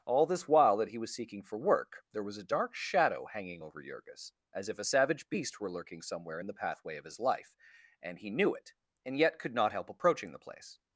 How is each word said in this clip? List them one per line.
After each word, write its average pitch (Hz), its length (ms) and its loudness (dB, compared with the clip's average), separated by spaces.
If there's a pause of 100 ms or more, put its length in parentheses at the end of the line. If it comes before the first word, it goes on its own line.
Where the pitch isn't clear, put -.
All 139 200 4
this 170 220 -4
while 139 300 8
that 107 120 0
he 113 80 -8
was 113 180 -6
seeking 104 280 -8
for - 140 -10
work, - 460 2 (100)
there 107 100 -4
was 101 140 -8
a 104 60 -10
dark 220 300 -2
shadow 139 580 2
hanging 87 320 -8
over 76 220 -14
Jurgis; 67 500 -14 (200)
as 95 160 -6
if 101 100 -6
a 101 60 -6
savage 143 440 2
beast - 300 -4
were 98 120 -4
lurking 85 300 -8
somewhere 85 380 -8
in 95 100 -8
the 104 60 -8
pathway 80 440 -6
of 73 60 -12
his 78 160 -16
life, - 360 -2 (460)
and 87 180 -10
he 107 100 -10
knew 151 240 2
it, - 200 -12 (320)
and 131 140 -6
yet 160 200 4
could 127 160 -8
not 110 180 4
help 95 160 -6
approaching 104 440 0
the 65 60 -16
place. - 400 -16 (160)